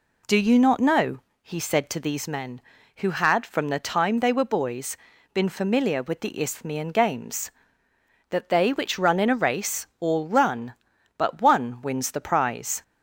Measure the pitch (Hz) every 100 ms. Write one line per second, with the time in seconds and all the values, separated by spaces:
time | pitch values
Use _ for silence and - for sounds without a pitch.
0 | _ _ - 208 208 247 262 240 269 311
1 | 135 131 _ _ - 170 - 151 143 165
2 | 151 143 - 143 127 123 _ _ _ -
3 | 196 160 160 202 - - 151 143 - 170
4 | 175 226 247 247 262 190 127 120 139 -
5 | - _ _ 190 190 - 190 247 254 139
6 | 127 165 220 - 147 - 160 151 160 160
7 | 226 127 113 - - _ _ _ _ _
8 | _ _ _ 180 - 175 202 277 - -
9 | 180 175 214 240 147 143 - - - _
10 | 165 160 156 240 262 117 120 - _ _
11 | _ - 151 - 262 220 120 120 139 131
12 | 131 147 - 165 127 117 - - _ _